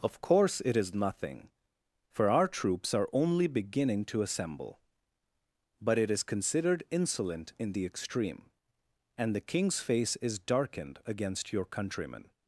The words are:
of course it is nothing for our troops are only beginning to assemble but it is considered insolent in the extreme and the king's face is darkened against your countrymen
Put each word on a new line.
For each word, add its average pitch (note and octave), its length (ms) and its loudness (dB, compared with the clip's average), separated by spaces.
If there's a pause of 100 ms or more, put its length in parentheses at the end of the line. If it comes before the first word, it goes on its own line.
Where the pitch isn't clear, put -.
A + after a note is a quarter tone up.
of - 160 -2
course F#3+ 460 4
it A#2+ 100 2
is G2 200 0
nothing F#2+ 560 -4 (580)
for G#2+ 200 2
our D#3+ 180 4
troops - 460 -2
are G2+ 200 2
only E3+ 320 4
beginning A2+ 600 0
to G#2+ 180 -2
assemble D2+ 560 -6 (1000)
but A2 200 4
it A2 100 4
is G#2 140 2
considered D#3+ 640 0
insolent F#2 680 -2
in G#2+ 140 -2
the F#2+ 120 0
extreme - 640 -4 (680)
and A2+ 180 0
the G2+ 60 0
king's F3+ 400 0
face A#2 360 0
is A2+ 220 -4
darkened G2 680 -2
against G2+ 460 -4
your G2 140 0
countrymen D2+ 640 -8 (180)